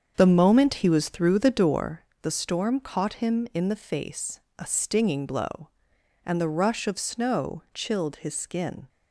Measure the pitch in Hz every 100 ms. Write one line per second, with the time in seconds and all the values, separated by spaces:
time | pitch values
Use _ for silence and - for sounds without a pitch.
0 | _ - 185 175 185 233 277 - 180 156
1 | - - 170 202 269 - 170 139 50 165
2 | _ _ 156 - - 175 208 262 - 196
3 | 202 - 226 233 233 170 185 214 - 147
4 | - - - - _ - - - - 208
5 | 220 139 139 135 - - 156 _ _ _
6 | _ _ - 175 165 156 202 226 - 190
7 | - - 247 202 135 165 _ - - 208
8 | 156 - 156 - - 175 165 - 135 _
9 | _